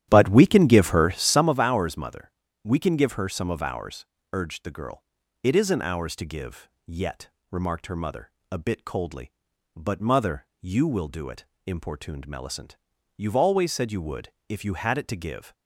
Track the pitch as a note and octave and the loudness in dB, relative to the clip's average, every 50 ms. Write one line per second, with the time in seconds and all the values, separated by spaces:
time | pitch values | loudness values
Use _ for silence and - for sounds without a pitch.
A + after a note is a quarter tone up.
0 | _ _ G#2+ G#2 G#2 F#2 G2 A#2+ F#3+ - - G#3 F3 B2 A#2+ G#2 F2+ - - E2+ | _ _ 8 8 8 10 10 8 10 10 8 6 8 10 8 8 8 6 4 4
1 | D#2+ F2 F#2 - - - - C#3 D#3+ E3 C#3+ B2+ A#2 B2 B2+ G#2+ F2 E2 - - | 4 4 0 -2 -2 2 2 4 4 2 2 2 0 2 2 0 -2 -4 -6 -8
2 | C#2+ A#1+ - - - _ _ _ _ _ _ _ _ G#2 A#2+ D#3 - F#3+ E3 D3 | -12 -12 -12 -16 -20 _ _ _ _ _ _ _ _ -2 -2 0 2 0 2 2
3 | C#3+ B2 - - F#2+ F#2+ - - F#2 F2 F2 D2 D#2 C2+ B1 A#1 G1+ G1+ - - | 0 0 0 -4 -6 -6 -4 -4 -4 -4 -4 -4 -6 -8 -6 -8 -12 -12 -16 -18
4 | - _ _ _ _ _ - F#2+ F2+ D#2+ - - _ F2 C#2 - D2 A#1 G1+ - | -20 _ _ _ _ _ -6 -6 -6 -6 -10 -12 _ -14 -12 -10 -12 -12 -12 -14
5 | _ _ _ _ _ _ _ _ - B2 C3+ F#3+ A3 F#3+ F#3 B2 - E2+ F2+ F2 | _ _ _ _ _ _ _ _ 0 2 2 2 2 2 -2 -2 -2 -4 -4 -4
6 | E2 D#2+ - - F2 D2 D#2 D2+ C2 A#1 - - - _ _ _ _ - E2+ E2+ | -6 -6 -8 -10 -10 -10 -8 -10 -10 -12 -14 -18 -20 _ _ _ _ -12 -8 -6
7 | F#2 E2 - _ - _ _ _ _ _ - F2+ F2+ F2 E2 D#2+ - - F#2 E2+ | -6 -6 -8 _ -20 _ _ _ _ _ -6 -4 -4 -4 -4 -6 -8 -10 -8 -6
8 | E2 D2+ C2+ A1+ - _ _ _ _ _ F#2 F2 D#2+ - A2+ _ _ - - G2 | -6 -8 -8 -12 -18 _ _ _ _ _ -10 -6 -4 -4 -4 _ _ -8 -6 -6
9 | F2 D#2+ D2 C2 A#1+ - _ _ _ _ _ _ _ _ _ E2+ D#2 G#2 G2 F2 | -6 -6 -8 -14 -14 -16 _ _ _ _ _ _ _ _ _ -8 -4 -4 -4 -2
10 | G#2 A#2 C3 C3+ A2 F#2 D2+ C#2 _ _ _ _ - F2+ F#2 A#2+ D#3 E3 B2+ G2 | 0 0 0 2 0 -2 -6 -6 _ _ _ _ -10 -4 -2 0 0 0 -2 -4
11 | E2 D2 C2+ D#2+ D2 B1+ B1 - - _ _ _ _ F#2+ F#2 E2 - F2 D#2 C#2+ | -4 -6 -8 -10 -10 -10 -12 -14 -18 _ _ _ _ -8 -8 -8 -8 -10 -12 -10
12 | - - D#2 C#2 C2+ D2 C#2+ C2 B1+ C2 - - - - - _ _ _ _ _ | -10 -12 -12 -12 -12 -12 -12 -12 -10 -12 -12 -12 -14 -18 -20 _ _ _ _ _
13 | _ _ _ - G2+ G#2 G2 B2+ D#3 F#3+ G3 F#3+ F3+ E3 - - B2+ A2+ G#2 F#2+ | _ _ _ -6 -6 -2 0 2 2 2 2 2 0 -2 -2 -4 -4 -4 -4 -6
14 | D#2+ D2+ C#2 A#1 - - _ _ _ _ G#2+ G2 - G#2 F#2 - - A2+ B2+ C#3+ | -6 -6 -8 -10 -12 -16 _ _ _ _ -10 -8 -6 -6 -6 -2 -2 -2 -2 -2
15 | - - A2+ F2 F2 E2 B1+ G1+ - - _ _ _ | -4 -8 -10 -8 -8 -10 -10 -10 -14 -20 _ _ _